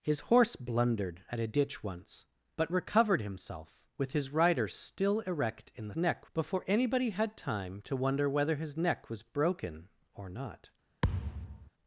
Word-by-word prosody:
His 150 -1 +1
horse 240 -1 +6
blundered 115 -7 0
at 120 - -3
a 115 - 0
ditch 140 +3 0
once 95 -4 -8 0.3
but 160 +1 0
recovered 200 - +4
himself 95 -5 -9
with 135 -1 -2
his 140 -2 0
rider 170 +3 +4
still 200 +3 +1
erect 155 - -3
in 110 -3 -8
the - - -10
neck, 170 0 0
before 180 +4 -1
anybody 245 +4 +2
had 215 +2 -1
time 100 -2 -4
to 135 - -3
wonder 135 +2 +2
whether 145 +3 +2
his 150 0 -5
neck 170 0 0
was 115 -2 -6
broken 115 - -2 0.3
or 100 - -10
not. 90 - -10
145 Hz, 155 wpm, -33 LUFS, 110-175 Hz, 0.3 s, horse